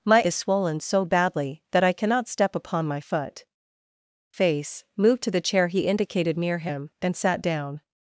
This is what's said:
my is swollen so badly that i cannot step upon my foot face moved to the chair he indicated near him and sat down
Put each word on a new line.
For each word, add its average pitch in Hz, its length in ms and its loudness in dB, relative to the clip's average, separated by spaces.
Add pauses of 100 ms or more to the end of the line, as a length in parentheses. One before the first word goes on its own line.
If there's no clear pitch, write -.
my 220 200 6
is 175 100 0
swollen 185 460 -2
so 196 240 0
badly 170 580 0 (100)
that 185 120 4
i 185 80 4
cannot 233 360 -2
step - 280 0
upon 165 300 -4
my 147 140 -4
foot - 480 -6 (840)
face 156 540 -2 (120)
moved 226 260 4
to 220 80 -2
the 175 100 0
chair 180 260 2
he 175 200 0
indicated 180 520 0
near 175 200 -2
him 147 320 -8 (120)
and 180 140 -2
sat 185 240 0
down 147 400 -4 (220)